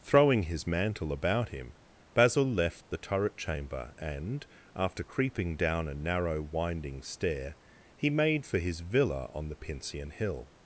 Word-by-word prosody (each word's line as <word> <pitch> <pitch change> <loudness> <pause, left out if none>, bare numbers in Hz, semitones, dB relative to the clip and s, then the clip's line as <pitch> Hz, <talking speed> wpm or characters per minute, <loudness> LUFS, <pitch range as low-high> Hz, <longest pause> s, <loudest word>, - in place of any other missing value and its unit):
Throwing 140 -6 +7
his 80 -2 -4
mantle 85 -2 0
about 110 +11 +1
him, 65 -3 -11 0.4
Basil 120 +4 +7
left 85 -10 0
the - - -4
turret 100 +1 -1
chamber 70 -4 -5
and, 80 - -6 0.3
after 95 0 -1
creeping 115 -11 -1
down 80 0 +1
a 70 - -6
narrow 80 +1 -1
winding 75 -3 -4
stair, 70 +1 -3 0.4
he 150 - +2
made 150 -1 +3
for 150 - +1
his 85 -1 -3
villa 85 - +2
on 75 0 -6
the 75 - -8
Pincian 70 0 -8
Hill. - - -5
85 Hz, 150 wpm, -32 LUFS, 75-115 Hz, 0.4 s, Throwing